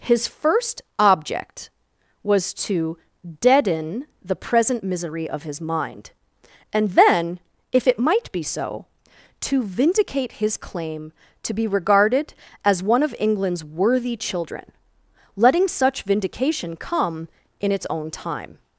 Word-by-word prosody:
His 235 -1 +3
first 465 +10 0 0.2
object 195 -7 +2 0.5
was 200 -3 +2
to 165 -4 -2 0.4
deaden 225 - +3 0.2
the 190 +1 -1
present 235 +2 +1
misery 170 -4 -5
of 150 - -7
his 150 -1 -8
mind; 165 -1 -5 0.6
and 215 -3 +1
then, 170 +1 +5 0.3
if 255 - +3
it 255 -2 +4
might 350 - +1
be - - -3
so, - - -5 0.6
to 270 -2 +1
vindicate 270 - 0
his 215 0 -1
claim 155 -3 -8 0.3
to 220 - -3
be 225 +1 -1
regarded 205 - +3 0.3
as 200 -3 +3
one 235 +8 +3
of 295 -5 -1
England's 195 -6 0
worthy 235 +10 0
children, 180 -6 -6 0.6
letting 265 - +5
such 265 -5 0
vindication 200 - -1
come 165 - -3 0.3
in 200 - -1
its 195 -2 -1
own 155 0 -4
time. - - -8
205 Hz, 130 wpm, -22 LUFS, 170-250 Hz, 0.6 s, then